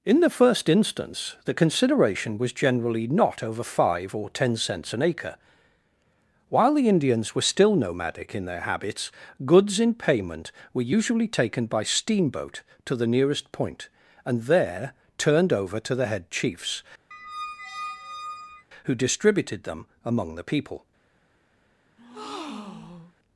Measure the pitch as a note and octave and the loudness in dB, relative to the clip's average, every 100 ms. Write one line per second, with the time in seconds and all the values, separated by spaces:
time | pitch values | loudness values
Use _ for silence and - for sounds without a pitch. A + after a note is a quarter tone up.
0 | - C#4 E4+ - C#3 C3 - F3+ - - | 4 4 4 6 4 4 4 4 4 -2
1 | - - - - - C3 E3 - B3+ C#4+ | -8 -8 -10 -8 -6 2 2 4 2 4
2 | B2 F#2 A#2 G#2+ B2 - C#3 B2 A#2 A2+ | 4 2 -6 -4 -4 0 2 2 0 -2
3 | A2+ E3+ G#3+ - A2 A2+ A2+ - A#2+ F2 | 0 2 2 0 -6 -6 -4 2 2 2
4 | F#2+ A2 G#2 - B2+ A2+ - F#2 - A2+ | -4 -6 -8 0 0 0 -2 -4 -6 -2
5 | E3+ - F2 - _ _ _ _ _ _ | -2 -2 -8 -12 _ _ _ _ _ _
6 | _ _ _ _ _ C3+ A#3+ D4+ A#3+ F#3 | _ _ _ _ _ 2 4 4 4 4
7 | C#3 A2+ A2 G#2+ - - G#3 G3 F#2+ F2 | 4 2 0 -2 -2 4 4 4 0 -2
8 | E2 E2+ E2 A2 F2+ F2 G#2 F2+ G2+ - | -6 -8 -10 -8 -6 -6 -6 -4 -6 -8
9 | - - - - C3 F3 G3+ G3 A#3 A#3 | -10 -12 -20 -10 6 6 6 0 0 0
10 | - B2+ F#2 D#2+ - - - B2+ A#2+ G#3 | 0 0 -2 -10 -14 -20 -10 -6 0 0
11 | G#3+ A3+ A#3 - A#2 - A2 A2 G#2 - | 2 0 0 0 -2 -2 -2 -2 -2 -4
12 | - G#3+ D#3 D#2+ C#2+ - _ _ - B2 | 0 0 0 -2 -10 -12 _ _ -6 -2
13 | A#2 B2 C#3 C#3+ - - G#2+ - - _ | 2 2 2 0 -6 -6 -6 -6 -18 _
14 | _ _ C#3 A#2+ A#2 F3 G#2 F2+ C3 _ | _ _ -4 -4 2 2 2 -4 -10 _
15 | _ - D#3+ D3+ F#3 G#2+ F#2+ G#2+ - C3 | _ -2 2 4 4 2 -2 -6 -4 -2
16 | A#2 G#2 F2 - C3+ F2 - - - - | -2 -4 -6 -4 -4 -4 -8 -10 -12 -20
17 | _ C6+ C6+ C6+ C6+ C6+ C6+ C6+ C6+ C6+ | _ -20 -14 -10 -10 -12 -14 -10 -10 -10
18 | C6+ C6+ C6+ C6+ C6+ - _ - - A#2+ | -14 -14 -12 -14 -18 -20 _ -12 -6 -2
19 | B2+ - G#3 G3 - G#2 - D#2+ - _ | -2 4 4 2 -4 -10 -10 -12 -14 _
20 | A#2 A#2 E2+ D#2+ - D3+ - E2 _ _ | -4 -2 -2 -10 -6 -6 -6 -16 _ _
21 | _ _ _ _ _ _ _ _ _ _ | _ _ _ _ _ _ _ _ _ _
22 | A#3+ G#4+ G#4+ G4+ D4+ G#3 G3+ F3 E3 F3 | -20 -18 -14 -12 -10 -10 -12 -16 -18 -20
23 | E3+ _ _ | -20 _ _